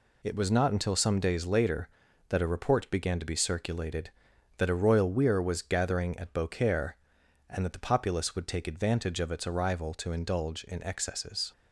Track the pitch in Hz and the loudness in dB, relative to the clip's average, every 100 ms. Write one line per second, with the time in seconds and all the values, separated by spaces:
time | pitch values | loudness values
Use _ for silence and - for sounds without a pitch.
0 | _ _ 101 87 95 113 135 101 - 92 | _ _ -6 -2 2 4 4 2 0 2
1 | 110 98 92 87 87 104 113 76 87 _ | 2 2 2 0 2 2 2 0 -6 _
2 | _ _ _ 90 85 85 - 131 - 95 | _ _ _ 0 0 -2 2 2 2 -2
3 | 92 87 80 80 - 87 - 82 80 80 | 0 -2 -2 -2 -2 -2 -4 -6 -4 -6
4 | 80 _ _ _ _ - 90 87 104 110 | -8 _ _ _ _ -2 0 4 6 6
5 | 92 104 135 98 90 85 - 90 90 90 | 4 4 2 2 0 -2 0 0 2 0
6 | 87 87 85 82 80 - 117 82 69 - | 0 -4 -4 -4 -4 0 2 2 -2 -8
7 | _ _ _ _ _ - 90 - - 127 | _ _ _ _ _ -4 -4 -4 0 0
8 | 101 85 - - 85 90 85 80 104 117 | 2 -2 -2 -6 -4 -6 -6 -2 2 2
9 | 98 85 82 82 90 87 92 87 80 80 | 0 -2 -4 -4 -2 -2 0 -2 -4 -6
10 | 90 85 85 90 80 80 - 87 82 - | -4 -4 0 -2 -2 -6 -8 -8 -6 -6
11 | - - - - - _ _ | -6 -6 -8 -8 -8 _ _